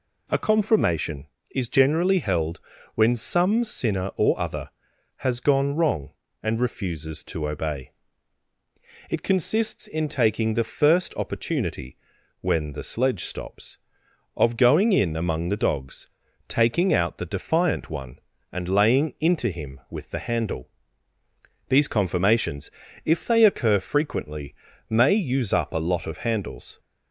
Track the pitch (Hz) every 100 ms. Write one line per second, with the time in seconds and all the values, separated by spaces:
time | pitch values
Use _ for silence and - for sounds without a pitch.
0 | _ _ _ 143 - 214 202 208 104 82
1 | - 71 69 _ _ 135 120 - 135 160
2 | 185 196 110 87 80 87 _ - - -
3 | 113 120 - 180 180 226 233 - 117 95
4 | 95 - 107 170 87 78 67 _ _ _
5 | _ _ 131 123 - 139 139 147 160 82
6 | 69 _ _ _ 110 113 123 - 92 80
7 | 80 78 - 85 76 73 78 71 - _
8 | _ _ _ _ _ _ _ _ _ -
9 | - 156 - 190 - 220 226 - - 156
10 | 151 - 113 - 110 110 113 - 147 175
11 | - - - - - 160 90 - 65 -
12 | _ _ _ _ 90 82 76 73 - -
13 | 131 104 - - 57 - - - _ _
14 | _ _ _ - 117 117 120 151 226 175
15 | 87 80 85 80 85 107 101 71 65 -
16 | - _ _ _ _ - 117 - 190 113
17 | 85 - 87 95 - 165 180 82 - 76
18 | 65 65 _ _ _ 90 90 98 107 131
19 | 156 - 165 175 104 78 69 67 _ 80
20 | - 80 - 117 110 64 62 _ _ _
21 | _ _ _ _ _ _ _ 135 143 113
22 | 95 90 95 117 - 71 - - - -
23 | - - - 226 214 - 113 101 - 147
24 | 156 98 - 76 71 - - _ _ 110
25 | 135 214 147 135 107 95 76 82 82 87
26 | - 76 117 113 69 62 - - _ _
27 | _